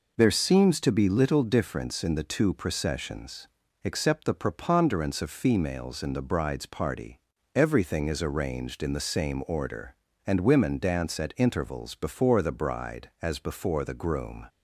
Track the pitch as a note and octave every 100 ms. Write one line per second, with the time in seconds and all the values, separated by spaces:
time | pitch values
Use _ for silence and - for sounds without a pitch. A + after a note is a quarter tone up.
0 | _ - A2 - - F#3 G3 D#3 - G#2
1 | G2 G#2 C3+ D3+ A2+ B2 F#2+ C#2+ B1 -
2 | F2 D#2 D2 - G2+ E2 F2+ - F2+ C2+
3 | - A1 A#1+ - - _ _ _ G2+ -
4 | D#3 D3+ - G#2+ G#2+ - - F3 E3 F#2
5 | D2+ - D#2 - C3+ G#2+ D2 C2 B1+ B1
6 | D2+ C2+ C#2 F2 D2+ C#2 - - D#2 A#1
7 | A1+ - _ _ _ A#2+ D#3 D3 F2+ D#2+
8 | D2 D2+ E2 D2 C#2 B1+ B1+ - C#2+ D2
9 | - - D2+ C2+ C2 D#2+ C2 A1+ A1 _
10 | _ _ - F#2+ F#2+ D3 E2 C#2 F#2 F2
11 | E2 - D2+ - B2 - C2+ B1+ A#1+ -
12 | D#2+ - B2+ A2+ D#2+ B1+ D2+ A#1+ A#1+ A#1
13 | - _ E2 D2 E2 - G2 D2+ C2 B1
14 | E2+ D2 A1+ A#1 A1 _